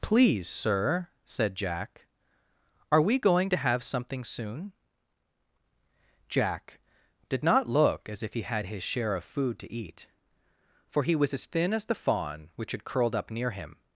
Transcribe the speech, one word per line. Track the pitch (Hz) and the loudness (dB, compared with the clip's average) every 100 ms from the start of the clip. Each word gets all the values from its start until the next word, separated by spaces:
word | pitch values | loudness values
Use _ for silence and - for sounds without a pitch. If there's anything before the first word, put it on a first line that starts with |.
"Please, | - 226 247 107 87 | 4 6 6 4 -2
sir," | - 113 98 110 175 175 _ | -2 0 2 0 -2 -6 _
said | - - 107 | -10 -2 -2
Jack, | 95 95 87 104 - _ _ _ _ _ _ _ _ _ | 0 -4 -4 -6 -12 _ _ _ _ _ _ _ _ _
"are | 156 | 4
we | 170 254 | 4 4
going | 202 175 190 | 4 4 2
to | 180 | 0
have | 131 120 | 0 0
something | - 127 123 131 | -2 -6 -4 -6
soon?" | 123 - 107 120 196 _ _ _ _ _ _ _ _ _ _ _ _ _ _ _ _ | -4 -4 -6 -8 -10 _ _ _ _ _ _ _ _ _ _ _ _ _ _ _ _
Jack | 139 101 85 - - _ _ _ _ _ | 0 0 -2 -10 -20 _ _ _ _ _
did | 131 | -2
not | 151 233 - | 2 2 2
look | 135 139 78 - | 4 4 2 -8
as | 107 | -6
if | 107 | -4
he | 120 | -6
had | 101 110 | -4 -6
his | 98 104 | -6 -8
share | - 123 110 | -6 -2 -2
of | 95 | -2
food | - - 135 110 | -4 -4 -2 -4
to | - | -8
eat, | 117 90 - - _ _ _ _ _ _ _ _ | -10 -10 -14 -20 _ _ _ _ _ _ _ _
for | 147 | -2
he | 139 | 0
was | 160 143 | 2 2
as | 131 | 0
thin | - 175 180 | -4 -2 0
as | 214 | -2
the | - | -4
fawn | - - 104 76 76 80 | -2 0 0 -2 -8 -12
which | - 113 | -10 -6
had | 107 | -6
curled | - 131 117 | -4 0 2
up | 110 - | 0 -4
near | 113 123 | -4 -4
him. | 95 78 80 _ | -4 -10 -14 _